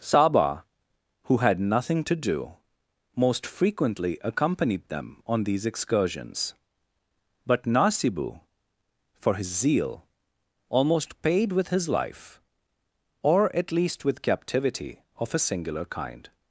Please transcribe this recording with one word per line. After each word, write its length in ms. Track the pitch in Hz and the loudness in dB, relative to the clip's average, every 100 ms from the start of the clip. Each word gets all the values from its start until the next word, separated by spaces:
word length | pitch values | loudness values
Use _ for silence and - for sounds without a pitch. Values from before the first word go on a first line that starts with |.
Saba, 600 | - 151 156 135 73 76 _ _ _ _ _ _ | 4 4 6 4 2 -2 _ _ _ _ _ _
who 120 | - 127 | 0 4
had 220 | 120 92 | 4 2
nothing 440 | 98 113 - 165 | 2 0 0 -2
to 100 | 151 | 0
do, 380 | 170 120 76 62 - _ _ _ _ _ | -2 0 -2 -4 -14 _ _ _ _ _
most 300 | - 127 120 | 0 2 2
frequently 720 | - - 196 208 135 101 87 82 | -6 0 0 2 -2 0 -4 -2
accompanied 640 | 107 - 151 180 143 92 _ | -6 -2 -2 0 0 0 _
them 320 | 76 60 - - | -8 -8 -14 -4
on 160 | 113 | -2
these 200 | 101 98 | 0 -2
excursions. 920 | 110 - - 107 92 73 58 50 - - _ _ _ _ _ _ _ _ | -4 -6 0 0 0 -4 -10 -8 -8 -8 _ _ _ _ _ _ _ _
But 200 | - 123 | 0 0
Nasibu, 760 | 117 123 190 - 131 85 64 - _ _ _ _ _ _ _ | 2 2 2 2 -2 -2 -6 -8 _ _ _ _ _ _ _
for 220 | _ 117 | _ -2
his 200 | 98 90 | 0 -4
zeal, 520 | 90 131 131 69 57 _ _ _ _ _ _ _ | -2 2 2 0 -6 _ _ _ _ _ _ _
almost 520 | 123 143 165 - - | 0 2 0 -2 -4
paid 300 | 156 180 220 | 0 2 0
with 160 | 185 180 | -2 0
his 200 | 185 165 | -2 0
life, 540 | 87 60 - - - _ _ _ _ _ _ _ _ | -2 -2 -10 -20 -20 _ _ _ _ _ _ _ _
or 340 | 143 185 208 | 2 2 2
at 160 | 170 175 | 0 0
least 320 | 170 175 - | 0 0 0
with 200 | 139 131 | -2 0
captivity 800 | - 95 - 127 135 - 71 62 _ - | 0 0 0 -2 0 -4 -10 -12 _ -8
of 180 | 117 | -4
a 40 | 160 | -2
singular 460 | - 92 80 76 | -2 -2 -4 -6
kind. 460 | 87 - 65 60 - _ _ | -6 -6 -8 -10 -20 _ _